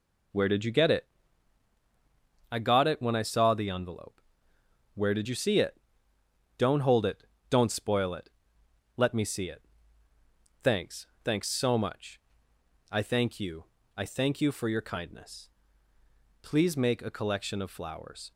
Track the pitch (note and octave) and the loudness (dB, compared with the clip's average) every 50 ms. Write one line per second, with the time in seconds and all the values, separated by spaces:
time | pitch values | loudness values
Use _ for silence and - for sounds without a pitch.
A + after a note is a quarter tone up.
0 | _ _ _ _ _ _ - G2 G2 F#2+ G2+ G#2 A2+ A#2 A2+ D3 D#3 D#3+ A2+ - | _ _ _ _ _ _ 0 0 2 2 2 0 0 0 2 2 4 4 2 0
1 | _ _ _ _ _ _ _ _ _ _ _ _ _ _ _ _ _ _ _ _ | _ _ _ _ _ _ _ _ _ _ _ _ _ _ _ _ _ _ _ _
2 | _ _ _ _ _ _ _ _ _ _ A#2+ A#2 G#2+ A#2 A#2+ B2+ C#3+ D#3 D3+ - | _ _ _ _ _ _ _ _ _ _ -6 -4 2 4 4 6 6 4 0 0
3 | A#2+ A#2 A#2 A2+ G#2+ - - A#2 A2+ A2+ A2 G#2+ G#2+ G2 F#2 F#2 F2+ F2 E2 - | -2 0 0 0 -2 0 2 4 4 4 4 2 -2 -4 -4 -6 -6 -8 -12 -14
4 | - - _ _ _ _ _ _ _ _ _ _ _ _ _ _ _ _ _ G2+ | -16 -20 _ _ _ _ _ _ _ _ _ _ _ _ _ _ _ _ _ -2
5 | G2+ G2+ G#2 G#2+ G#2+ B2 B2 - - G#3 G#3+ F3 G#2 - _ _ _ _ _ _ | 0 2 2 0 -2 -4 -6 -4 -2 2 2 2 2 0 _ _ _ _ _ _
6 | _ _ _ _ _ _ _ _ _ _ _ - B2 B2+ C#3+ D3 C3 C3+ B2 A#2 | _ _ _ _ _ _ _ _ _ _ _ 0 2 2 4 2 4 4 4 4
7 | G2+ G2 E2+ _ - _ _ _ _ _ C#3 B2+ A#2+ G#2+ - - _ - G#2 G2 | 4 0 -2 _ -16 _ _ _ _ _ 4 4 4 4 0 -4 _ 0 0 2
8 | F#2+ F2+ F2 D#2+ - - _ _ _ _ _ _ _ _ _ _ _ _ _ - | 0 -2 -4 -8 -12 -18 _ _ _ _ _ _ _ _ _ _ _ _ _ 0
9 | B2 A#2+ - A2+ G#2+ - - - F#2+ E2+ D2+ - _ _ _ _ _ _ _ _ | 0 0 2 0 -2 -2 -4 -6 -6 -8 -10 -14 _ _ _ _ _ _ _ _
10 | _ _ _ _ _ _ _ _ _ _ _ _ - C3 A2 F#2 E2 - - - | _ _ _ _ _ _ _ _ _ _ _ _ 0 0 0 0 -2 -8 -14 -18
11 | - _ _ _ _ B2 A2 G2+ - - - - - B2+ B2 A2+ G#2 F2+ - _ | -18 _ _ _ _ -4 -4 -2 -4 -6 -4 -2 0 2 2 2 0 -2 -4 _
12 | - - - _ _ _ _ _ _ _ _ _ _ _ _ _ _ _ G2+ G#2+ | -20 -20 -20 _ _ _ _ _ _ _ _ _ _ _ _ _ _ _ -4 -4
13 | A2 - B2 A#2+ A#2+ A2+ - - G#2 F2+ D#2+ D#2+ - _ _ _ _ _ _ G2 | -2 0 0 0 0 -2 -2 -6 -8 -8 -8 -10 -16 _ _ _ _ _ _ -10
14 | G2+ - - - C3 C#3 C#3+ - D3+ D3 C#3 - A#2+ A2+ A2 A2 - - - F2+ | -10 -8 -4 -2 -2 -2 0 0 -2 -2 -2 -2 -4 -2 -2 -4 -4 -6 -8 -8
15 | E2+ - - - - - - - - _ _ _ _ _ _ _ _ _ _ _ | -8 -10 -14 -18 -18 -18 -20 -20 -20 _ _ _ _ _ _ _ _ _ _ _
16 | _ _ _ _ _ _ _ _ - - - D3+ E3+ F#3 D#3 C#3 B2 A#2+ A#2+ - | _ _ _ _ _ _ _ _ -12 0 2 2 2 2 0 0 0 0 0 -2
17 | - A2 - - A2 G#2 G2+ F#2+ - - - G2+ G2 F#2 - - F2 D#2+ D#2+ D#2+ | -6 -12 -8 -4 -2 -2 -2 -2 -4 -6 -6 -6 -6 -8 -8 -10 -10 -10 -10 -12
18 | D#2 C#2+ C#2+ - - - _ | -14 -16 -16 -16 -18 -18 _